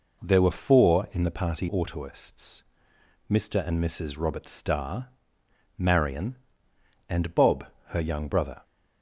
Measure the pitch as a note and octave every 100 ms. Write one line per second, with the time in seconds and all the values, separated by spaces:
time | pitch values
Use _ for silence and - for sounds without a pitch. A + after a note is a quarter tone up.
0 | _ _ F#2 F#2+ F#2 - - C3 G2 E2+
1 | G#2 F2+ F2 - F2 E2 F2+ G2 E2 -
2 | C#2 - - - - - _ _ _ _
3 | _ _ _ G#2 - G2+ E2+ E2 E2+ -
4 | D#2+ C#2+ D#2+ D2+ - - - D2 C2+ G2+
5 | B2+ _ _ _ _ _ _ - F2+ F2
6 | D2 C2+ G#2 C3 _ _ _ _ _ _
7 | _ F2 E2+ A2 B2+ C#2 - _ _ E2+
8 | D#2+ D2+ D2+ F#2 C#2+ - _ _ _ _